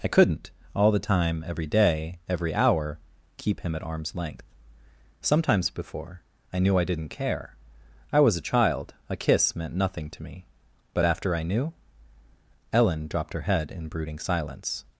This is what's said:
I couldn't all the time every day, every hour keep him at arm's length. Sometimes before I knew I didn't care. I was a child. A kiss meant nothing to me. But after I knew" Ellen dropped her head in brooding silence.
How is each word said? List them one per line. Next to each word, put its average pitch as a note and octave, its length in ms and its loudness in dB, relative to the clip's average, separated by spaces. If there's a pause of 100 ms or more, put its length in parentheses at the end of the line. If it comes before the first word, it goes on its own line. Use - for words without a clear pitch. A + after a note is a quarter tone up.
I - 40 -2
couldn't G2+ 440 4 (240)
all G#2 160 4
the G#2 80 2
time E2 480 0
every E2 180 -4
day, E2 540 2 (100)
every E2+ 240 -2
hour E2+ 460 0 (380)
keep - 240 -2
him E2 140 -4
at D#2+ 80 -6
arm's D#2+ 320 -8
length. D#2+ 300 -6 (760)
Sometimes C#3 480 2
before E2+ 520 -10 (300)
I F#2 80 -2
knew F#2+ 180 4
I F2+ 60 4
didn't D#2+ 260 -2
care. G#2 460 -6 (560)
I D3 80 4
was A#2 160 6
a E2 60 -4
child. E2+ 520 0 (140)
A F#2+ 80 -2
kiss - 380 2
meant D#2+ 200 -6
nothing E2 360 -2
to - 120 -16
me. E2+ 240 -12 (480)
But F#2+ 120 2
after E2+ 320 0
I D#2+ 60 -2
knew" A2+ 320 -2 (960)
Ellen E2+ 360 2
dropped D#2+ 260 -4
her D#2+ 80 -4
head D#2+ 280 0
in E2 180 -8
brooding D#2 300 -4
silence. - 680 -4 (140)